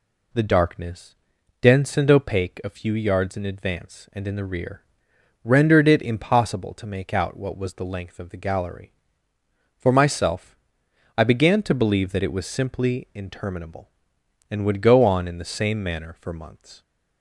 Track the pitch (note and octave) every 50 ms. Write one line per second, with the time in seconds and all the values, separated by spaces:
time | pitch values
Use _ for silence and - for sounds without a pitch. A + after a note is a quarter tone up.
0 | _ _ _ _ _ _ _ A#2+ A2 G#2 G#2+ F2+ F2 - - - F2 F2+ F2+ -
1 | - _ _ _ _ _ _ _ _ _ _ _ - B2 B2+ C#3+ C#3 - - D3
2 | C#3+ C#3 C#3+ C#3 - - A2 F#2+ F2+ F2+ _ - - G2+ _ - - A2 G#2+ A2
3 | G#2+ G#2 F#2+ F#2 F#2+ F#2+ - G#2+ G2+ G2 F#2+ G2 - F#2+ F2 E2+ - _ - -
4 | - _ _ G2+ F#2+ G2 G2+ G2+ G2 F#2+ F#2 E2+ F2 - - - _ _ _ _
5 | _ _ _ _ _ _ _ _ _ A2+ B2 C#3+ D3+ D#3+ D#3+ D#3 D3 D3+ D#3 D3
6 | - A#2 A2+ G#2 - - B2 A#2+ A2+ - - F#2+ F#2 F#2 F#2 - - G#2 G2 F#2+
7 | F#2 - - G2 F2 - - - G2 F#2+ - F#2+ G2 F2+ - - F#2+ F#2 F#2 F2+
8 | F2 F2+ _ - F#2 F2+ - F2+ F2+ G2 G2 F#2+ F2+ F2 - - - _ _ _
9 | _ _ _ _ _ _ _ _ _ _ _ _ _ _ _ _ _ B2+ B2 C3+
10 | C#3+ D3 - - G2+ E2 F2 G2+ _ _ _ _ _ _ _ _ _ _ _ _
11 | _ _ _ - A2+ A2+ B2 A#2+ D3 E3+ G3 A3 G3+ - E3 B2 A#2 G#2+ G2+ G2
12 | F#2+ F#2 - F#2+ F#2+ D#2+ D#2 F#2+ F2 - - - C3 B2+ - - B2+ B2+ B2 C3
13 | - _ _ G2+ G2 F#2 - - - G2+ F#2 F2 E2 D#2+ E2 - - _ _ _
14 | _ _ _ _ _ _ _ _ _ _ G#2+ G#2 G2+ G#2 G2+ G2 G2+ A2+ B2 C3
15 | B2 G#2 F#2+ F2+ F2 F2 E2+ E2+ E2+ - - - A2 G#2+ A2 A2 G2 F2+ E2+ D#2+
16 | E2 E2 E2+ _ _ F2+ F2 D#2+ D#2 C#2 - _ _ - - _ _ _ _ _
17 | _ _ _ _